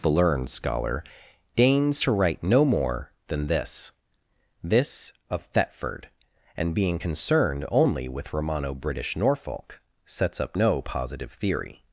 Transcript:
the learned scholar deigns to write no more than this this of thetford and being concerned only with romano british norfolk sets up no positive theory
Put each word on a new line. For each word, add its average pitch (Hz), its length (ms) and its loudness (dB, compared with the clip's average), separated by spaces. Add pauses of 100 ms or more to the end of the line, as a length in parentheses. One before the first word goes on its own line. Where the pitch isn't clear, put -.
the 82 80 2
learned 76 400 2
scholar 58 540 -2 (520)
deigns 139 460 4
to 127 120 2
write 95 280 2
no 117 220 4
more 67 480 0 (160)
than 73 200 -2
this - 440 -2 (720)
this - 500 0 (160)
of - 140 -4 (100)
thetford - 560 -2 (460)
and 82 200 -2
being 90 240 0
concerned 80 720 0
only 101 380 2
with 65 260 -8
romano 76 420 -2
british 69 420 -6
norfolk 107 640 -2 (240)
sets - 340 -2
up - 180 -4
no 92 280 2
positive 64 480 -6
theory 69 520 -4 (100)